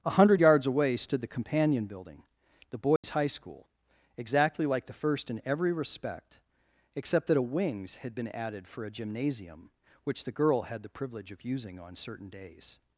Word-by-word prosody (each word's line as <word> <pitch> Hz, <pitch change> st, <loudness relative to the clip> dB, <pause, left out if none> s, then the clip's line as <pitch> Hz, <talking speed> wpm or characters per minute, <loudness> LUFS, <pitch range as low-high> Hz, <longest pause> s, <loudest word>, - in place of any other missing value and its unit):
A -, -, -1 dB
hundred 195 Hz, -1 st, +8 dB
yards 155 Hz, -4 st, +8 dB
away 135 Hz, -2 st, +2 dB
stood 135 Hz, +2 st, -2 dB
the 115 Hz, -, -6 dB
companion 140 Hz, +1 st, +1 dB
building, 95 Hz, -7 st, -14 dB, 0.5 s
the -, -, -8 dB
Boys' 150 Hz, +3 st, +2 dB
High 150 Hz, -2 st, +1 dB
School, 145 Hz, -, -8 dB, 0.5 s
exactly 145 Hz, +7 st, +2 dB
like 130 Hz, -4 st, 0 dB
the -, -, -14 dB
first 150 Hz, -3 st, -2 dB
in 110 Hz, -2 st, -6 dB
every 170 Hz, +7 st, +1 dB
respect 150 Hz, -5 st, -7 dB, 0.5 s
except 170 Hz, -2 st, +1 dB
that 160 Hz, -, +5 dB
a -, -, +4 dB
wings 125 Hz, -, -3 dB
had 125 Hz, -4 st, -10 dB
been 120 Hz, -2 st, -5 dB
added 105 Hz, -4 st, -8 dB
for 115 Hz, -, -10 dB
a 105 Hz, -, -9 dB
gymnasium 110 Hz, -, -6 dB, 0.3 s
which -, -, -4 dB
the -, -, -6 dB
girl 150 Hz, -6 st, +3 dB
had 115 Hz, -2 st, -10 dB
the 105 Hz, -, -13 dB
privilege 110 Hz, -5 st, -10 dB
of 100 Hz, +2 st, -17 dB
using 120 Hz, -8 st, -6 dB
on 90 Hz, 0 st, -16 dB
certain 95 Hz, +2 st, -9 dB
days. 95 Hz, -3 st, -15 dB
125 Hz, 185 wpm, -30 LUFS, 105-150 Hz, 0.5 s, hundred